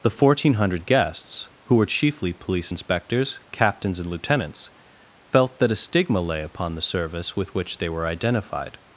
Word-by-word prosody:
The 115 - +5
fourteen 140 +4 +5
hundred 90 -5 0
guests, - - +1 0.2
who - - +5
were 110 -2 +6
chiefly 145 - +1
police 90 -1 -4
inspectors, 105 +9 -2
captains 100 -4 +1
and 85 - -6
lieutenants, 85 -1 -1 0.6
felt 130 0 +3
that 120 -2 +4
a - - +1
stigma 170 - +2
lay 80 -2 -3
upon 85 +1 -6
the 80 - -9
service 85 -1 -2
with 100 -1 -4
which 90 -2 -3
they 85 - -2
were 80 0 -3
identified. 105 +7 -2
95 Hz, 165 wpm, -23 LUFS, 85-120 Hz, 0.6 s, were